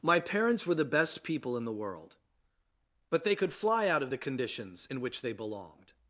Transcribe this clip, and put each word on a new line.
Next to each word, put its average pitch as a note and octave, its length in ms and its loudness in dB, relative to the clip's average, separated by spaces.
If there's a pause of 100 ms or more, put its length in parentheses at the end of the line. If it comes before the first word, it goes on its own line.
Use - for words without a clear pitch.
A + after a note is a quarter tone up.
My, E3+ 180 6
parents A3 460 0
were F3 100 4
the D#3 100 2
best D3+ 380 2
people B2+ 320 -2
in A#2 100 -4
the A#2 60 -4
world, G2 460 -8 (920)
but E3 140 2
they G3+ 120 2
could F#3 180 0
fly A3 360 2
out D#3 140 4
of C3 100 -4
the C3 80 -2
conditions A#2+ 720 -4
in C3+ 100 -4
which B2 220 -4
they A#2+ 100 -4
belonged. G2 640 -10 (160)